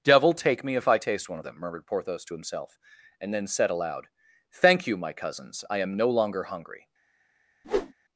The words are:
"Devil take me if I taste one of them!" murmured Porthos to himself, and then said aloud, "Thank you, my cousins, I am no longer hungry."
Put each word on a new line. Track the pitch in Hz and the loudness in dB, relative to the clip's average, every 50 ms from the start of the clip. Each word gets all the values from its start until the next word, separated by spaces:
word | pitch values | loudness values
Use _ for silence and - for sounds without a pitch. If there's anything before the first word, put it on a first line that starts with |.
| _ | _
"Devil | 143 139 135 135 170 165 | 8 8 8 8 6 4
take | - - 156 127 - - | 4 2 0 0 2 -2
me | 139 131 | -4 -4
if | 123 110 | 0 2
I | 131 113 | 2 2
taste | 110 - 120 107 95 - - | 2 2 -2 -4 -4 -4 -8
one | 87 80 | -10 -10
of | |
them!" | 78 - - 73 | -10 -12 -12 -10
murmured | 87 87 85 85 _ | -10 -10 -10 -10 _
Porthos | _ 104 95 85 92 87 82 - | _ -4 -4 -4 -4 -8 -8 -8
to | - | -12
himself, | 85 80 80 - 90 82 69 - _ _ _ - - - - - _ _ | -12 -12 -10 -10 -10 -10 -10 -12 _ _ _ -20 -20 -20 -20 -20 _ _
and | 92 101 | -8 -4
then | 107 104 101 | -4 -4 -4
said | 98 - - 113 95 | -4 -2 0 0 0
aloud, | 90 85 85 80 73 67 - _ _ _ _ _ _ _ _ _ | 0 -2 -4 -4 -6 -10 -12 _ _ _ _ _ _ _ _ _
"Thank | - - - 180 185 180 - | -2 4 6 6 6 6 0
you, | 123 107 | -4 -4
my | 90 85 78 | -4 -4 -8
cousins, | 78 - - 80 71 67 65 58 - - - - | -8 -8 -8 -8 -8 -10 -16 -14 -14 -16 -8 -6
I | 104 101 | -4 -2
am | 95 95 98 | -2 -2 0
no | 101 113 127 | 0 2 2
longer | 123 113 107 104 95 95 85 | 4 2 0 0 -2 -6 -6
hungry." | - 95 - - - - - _ _ _ _ _ _ _ _ _ _ _ _ _ _ _ _ _ - 453 - - - - _ _ _ _ | -6 -10 -12 -12 -16 -20 -20 _ _ _ _ _ _ _ _ _ _ _ _ _ _ _ _ _ -4 -4 -4 -4 -4 -20 _ _ _ _